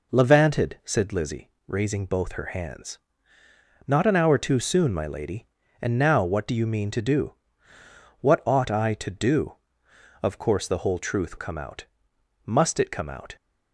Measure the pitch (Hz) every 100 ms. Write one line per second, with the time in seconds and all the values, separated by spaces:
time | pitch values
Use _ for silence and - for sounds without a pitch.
0 | _ 120 123 147 156 147 92 - - -
1 | 98 95 73 71 - _ - 95 104 101
2 | 95 92 87 - - 92 82 - - -
3 | _ _ _ _ _ _ _ _ - 220
4 | 220 185 160 135 - 131 - 180 156 87
5 | 76 73 76 104 _ _ _ _ 120 120
6 | 147 143 90 101 - 117 113 110 104 117
7 | 110 143 73 _ _ _ _ - - -
8 | - _ 131 165 - 135 123 104 110 107
9 | - 92 110 151 80 - _ _ _ -
10 | - _ 104 - - 98 - 90 104 90
11 | - 104 80 - - 80 64 - - _
12 | _ _ _ _ - 117 165 - - -
13 | 73 65 - - _ _ _